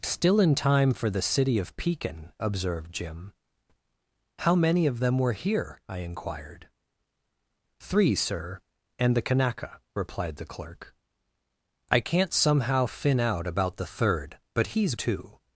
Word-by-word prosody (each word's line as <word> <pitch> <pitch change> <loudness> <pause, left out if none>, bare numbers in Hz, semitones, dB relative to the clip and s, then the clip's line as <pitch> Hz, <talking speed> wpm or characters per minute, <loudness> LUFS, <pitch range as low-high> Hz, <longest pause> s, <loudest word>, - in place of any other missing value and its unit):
"Still 185 +5 +3
in 170 -8 +6
time 140 -1 +4
for 115 - -2
the 100 -1 -2
City 130 +4 +2
of 95 - -7
Pekin," 90 - -5
observed 90 -6 -3
Jim. 85 +3 -8 1.1
"How 170 +1 +3
many 165 -1 +4
of 125 -5 -2
them 125 +1 +2
were 125 -2 +2
here?" 200 - -3
I 95 - -8
inquired. 85 -1 -9 1.1
"Three, - - +3
sir, - - -3 0.4
and 125 0 +3
the 120 - +3
Kanaka," 130 -1 -1 0.2
replied 80 -4 -5
the - - -9
clerk. - - -14 0.9
"I 125 - +6
can't 175 +8 0
somehow 135 -3 +4
fin 130 +3 0
out 105 -8 -1
about 90 +1 -1
the - - -5
third, - - -2
but 115 - +1
he's 205 - 0
too." - - -5
125 Hz, 145 wpm, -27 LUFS, 95-145 Hz, 1.1 s, in